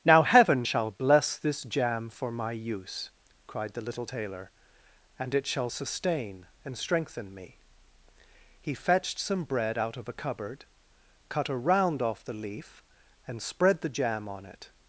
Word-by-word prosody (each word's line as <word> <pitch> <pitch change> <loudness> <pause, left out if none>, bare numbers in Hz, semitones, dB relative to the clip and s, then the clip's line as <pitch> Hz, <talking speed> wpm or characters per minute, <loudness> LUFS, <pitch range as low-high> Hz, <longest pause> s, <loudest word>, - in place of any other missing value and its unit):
"Now 160 0 +10
Heaven 170 - +8
shall 115 -2 0
bless 140 +8 +4
this 150 -1 -2
jam 115 -1 -1
for 120 +2 -6
my 115 -1 -4
use," 110 -4 -7 0.4
cried 110 -1 -6
the 120 - -6
little 120 +1 -7
Tailor, 100 -7 -8 0.7
"and 130 0 -6
it 140 0 +1
shall 125 -3 -1
sustain 120 - -3 0.2
and 130 -3 -8
strengthen 120 - -3
me." 95 -2 -16 1.0
He 145 - -5
fetched 180 +8 +1
some 195 -3 -1
bread 115 -5 -1
out 115 0 -2
of - - -11
a - - -7
cupboard, - - -7 0.6
cut - - -2
a 135 - -2
round 175 +2 +3
off 115 -3 -2
the 125 - -7
leaf, 105 -1 -11 0.4
and 120 -3 -8
spread 185 - +3
the 160 - -3
jam 110 -4 -2
on 100 -1 -10
it. 90 - -17
120 Hz, 160 wpm, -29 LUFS, 110-145 Hz, 1.0 s, Now